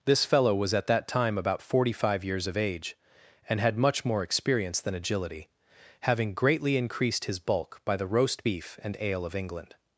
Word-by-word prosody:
This 140 -1 +6
fellow 130 -8 +5
was 100 -1 0
at 100 - 0
that 115 -1 +2
time 115 -4 +1
about 95 0 -1
forty 125 -2 +2
five 100 -2 0
years 95 -1 -3
of 95 - -5
age, 95 -6 -3 0.5
and 110 -2 0
had 115 +1 +2
much 140 +2 +3
more 110 -6 0
experience 95 -3 +1
than 100 - -4
agility, 90 -3 -4 0.5
having 115 -4 +1
greatly 140 +4 +3
increased 120 -1 -1
his 95 -3 -4
bulk 85 - -3
by 100 -2 +1
the 95 0 -4
roast 120 +7 +1
beef 90 - -4
and 100 -2 -6
ale 95 -4 -2
of 85 - -8
England. 90 -4 -7
105 Hz, 195 wpm, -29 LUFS, 95-120 Hz, 0.5 s, This